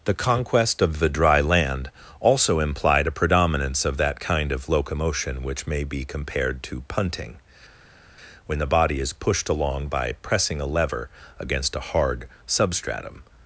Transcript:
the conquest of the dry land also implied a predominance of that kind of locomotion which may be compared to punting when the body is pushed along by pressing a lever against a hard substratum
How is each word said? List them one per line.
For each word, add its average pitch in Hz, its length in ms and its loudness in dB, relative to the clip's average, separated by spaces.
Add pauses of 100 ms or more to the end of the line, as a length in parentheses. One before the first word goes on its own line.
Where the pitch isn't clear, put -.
the 101 100 2
conquest 120 640 2
of 80 160 2
the 78 120 2
dry 76 320 4
land 71 500 2 (280)
also 113 400 4
implied 73 460 2
a 71 60 0
predominance 80 760 2
of 69 120 -2
that 73 220 0
kind 76 320 -2
of 67 160 -4
locomotion 76 760 -2
which 67 240 -6
may 76 160 -2
be 69 220 -6
compared 67 580 -4
to 64 240 -8
punting - 520 -4 (1080)
when 73 120 -2
the 76 80 0
body 76 340 2
is 65 140 -4
pushed - 340 0
along 73 400 -2
by 64 240 -2 (100)
pressing 90 380 -2
a 71 60 -4
lever 73 440 -2 (300)
against - 340 -4
a - 60 -4
hard 64 480 0 (180)
substratum - 760 -2 (220)